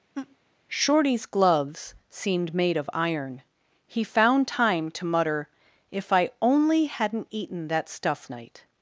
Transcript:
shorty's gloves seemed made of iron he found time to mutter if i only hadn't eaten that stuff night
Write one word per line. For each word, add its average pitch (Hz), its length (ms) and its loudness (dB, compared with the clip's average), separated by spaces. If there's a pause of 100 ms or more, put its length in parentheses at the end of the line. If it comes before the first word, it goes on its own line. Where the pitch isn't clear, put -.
(720)
shorty's 277 540 2
gloves 165 680 0 (160)
seemed 175 440 -2
made 175 220 2
of 147 160 -4
iron 151 500 -4 (460)
he 226 160 -4
found 254 420 4
time 180 460 0
to - 120 -10
mutter 160 440 0 (420)
if 196 220 -4
i 180 180 2 (100)
only 302 460 4
hadn't 220 460 -4
eaten 185 360 -6
that 160 200 -2
stuff - 420 -4
night 120 340 -14 (180)